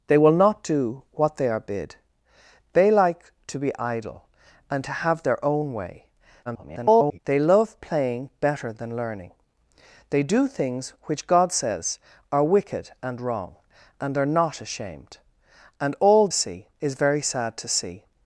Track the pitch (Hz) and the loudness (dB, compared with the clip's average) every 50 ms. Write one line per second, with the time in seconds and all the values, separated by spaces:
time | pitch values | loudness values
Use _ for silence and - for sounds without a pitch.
0 | _ - 147 151 151 156 160 170 190 214 208 _ - - 160 143 131 110 117 135 | _ 4 4 6 6 6 6 6 4 4 2 _ -4 -2 -2 -2 -2 -4 -6 -10
1 | _ _ _ - 151 156 - - 139 120 113 110 - - 101 95 78 73 - _ | _ _ _ -2 -2 -2 0 -2 -2 -2 -2 -4 -6 -8 -8 -8 -8 -10 -14 _
2 | _ _ _ _ _ _ _ _ _ _ _ _ _ _ _ 170 185 208 214 208 | _ _ _ _ _ _ _ _ _ _ _ _ _ _ _ 4 4 6 6 4
3 | 190 175 165 _ _ _ _ _ _ - - 135 143 135 - - 120 120 117 117 | 4 2 0 _ _ _ _ _ _ -12 -8 -4 -4 -4 -4 -4 -6 -6 -6 -6
4 | 110 90 60 - _ _ _ _ _ _ _ _ _ _ 143 139 131 147 143 - | -8 -10 -16 -16 _ _ _ _ _ _ _ _ _ _ -8 -6 -6 -8 -8 -4
5 | - 165 165 160 - 135 120 - - 143 147 151 151 143 123 107 92 87 - - | -2 -2 -2 0 0 -2 -2 0 -2 -2 -2 -2 -4 -6 -6 -8 -10 -10 -12 -18
6 | _ _ _ _ _ _ _ _ _ 120 117 - - - 147 - 120 208 220 226 | _ _ _ _ _ _ _ _ _ -12 -12 -12 -14 -16 -12 -2 2 4 4 6
7 | 170 147 - - _ - 139 139 147 160 185 214 226 214 - _ - - 175 151 | 4 2 -2 -6 _ 0 0 2 4 4 4 4 4 0 -6 _ -10 -4 -2 -2
8 | 135 123 120 120 139 - _ _ - 147 147 - - 117 110 113 120 117 117 120 | -2 -2 -4 -6 -8 -12 _ _ -2 -2 -2 -2 -8 -10 -10 -8 -10 -8 -6 -6
9 | 120 113 107 98 90 95 _ _ _ _ _ _ _ _ _ _ _ - - - | -6 -6 -8 -10 -14 -18 _ _ _ _ _ _ _ _ _ _ _ -20 -20 -20
10 | _ _ - 143 143 143 190 247 285 262 - - 147 131 123 127 127 - - _ | _ _ 0 0 0 2 2 2 2 0 -2 -4 -4 -4 -4 -8 -10 -12 -18 _
11 | _ - 156 - - - 180 175 180 180 - - - 117 101 82 - - - _ | _ -8 -6 -6 0 2 4 4 4 4 0 -4 -2 -2 -4 -4 -4 -8 -8 _
12 | _ _ - _ _ _ - 143 147 156 190 202 190 - - 92 85 - - _ | _ _ -20 _ _ _ 0 0 2 4 4 2 2 0 -8 -8 -8 -10 -16 _
13 | - 127 123 117 123 123 117 104 92 82 76 _ _ _ _ - - _ _ _ | -10 -8 -8 -6 -6 -6 -4 -6 -6 -10 -14 _ _ _ _ -20 -20 _ _ _
14 | 139 139 135 143 139 143 156 165 170 156 - - 110 - - - 113 95 80 69 | -8 -4 -2 -2 0 0 2 0 0 0 -4 -10 -14 -12 -12 -10 -10 -10 -12 -14
15 | - _ - _ _ _ _ _ _ _ _ _ - - _ _ 143 139 143 _ | -16 _ -20 _ _ _ _ _ _ _ _ _ -20 -20 _ _ -4 -4 -2 _
16 | - 202 208 214 214 185 - - - 110 87 92 - _ _ _ - 143 135 - | 4 6 6 6 4 2 0 -4 -4 -6 -8 -14 -16 _ _ _ -6 -6 -2 0
17 | 147 143 147 151 143 - - 131 117 113 113 - - 120 - - - 92 87 95 | 0 0 0 0 -2 -4 -4 -4 -4 -6 -6 -10 -8 -6 -4 -4 -4 -8 -14 -14
18 | _ _ _ _ _ | _ _ _ _ _